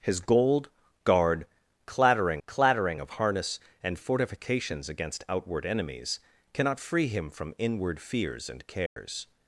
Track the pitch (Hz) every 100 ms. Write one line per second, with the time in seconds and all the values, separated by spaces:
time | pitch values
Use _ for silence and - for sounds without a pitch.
0 | - 90 - 117 131 143 139 _ _ _
1 | - 92 85 82 73 _ _ _ - -
2 | 127 117 90 78 - - 135 117 92 78
3 | 73 - 107 98 90 - - _ 92 87
4 | - 131 123 98 - 123 - 76 71 76
5 | 80 - - 92 90 82 85 110 80 62
6 | 60 - _ _ _ - 139 135 - 170
7 | 143 104 78 - 76 - 117 113 92 78
8 | - 120 82 60 - 60 - 98 87 -
9 | 50 - - _